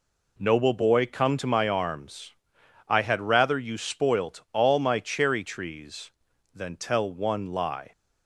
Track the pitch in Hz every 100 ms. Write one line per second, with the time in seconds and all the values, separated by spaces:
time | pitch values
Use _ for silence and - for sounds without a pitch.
0 | _ _ _ _ 101 117 127 117 110 120
1 | 123 - 135 139 127 113 107 95 87 76
2 | 69 - - _ _ _ _ _ - 110
3 | 104 104 101 117 131 143 117 113 - -
4 | 139 110 82 - _ 110 123 143 135 117
5 | - - 143 123 - - 85 78 73 -
6 | - _ _ _ _ 95 92 82 - 120
7 | 104 87 107 104 95 90 85 69 69 _
8 | _ _